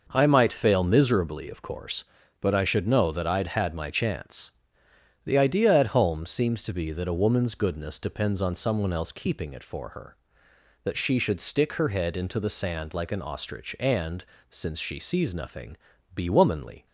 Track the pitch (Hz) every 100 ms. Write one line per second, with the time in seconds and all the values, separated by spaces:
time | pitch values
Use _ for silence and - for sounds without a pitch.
0 | _ 127 147 139 113 - 110 95 90 117
1 | 127 110 80 73 71 - - - - -
2 | - _ _ _ 98 98 95 107 92 127
3 | 85 80 82 95 92 - 90 80 76 -
4 | 113 73 - - - _ _ _ _ _
5 | _ _ - 139 139 180 226 160 127 127
6 | 92 80 82 - 120 117 - 87 80 78
7 | 90 87 107 123 123 - 98 76 76 -
8 | - - 104 95 92 90 113 110 98 85
9 | 82 - 190 - 76 65 - - 58 -
10 | - _ _ _ _ _ _ _ - -
11 | - 127 - 95 - - 151 - 151 98
12 | 85 87 90 110 101 - 92 82 80 87
13 | 85 101 71 71 - 55 - - 135 110
14 | 80 90 - - _ - 87 80 - 71
15 | - 180 147 87 67 - 58 - _ _
16 | _ - 87 123 180 78 58 - _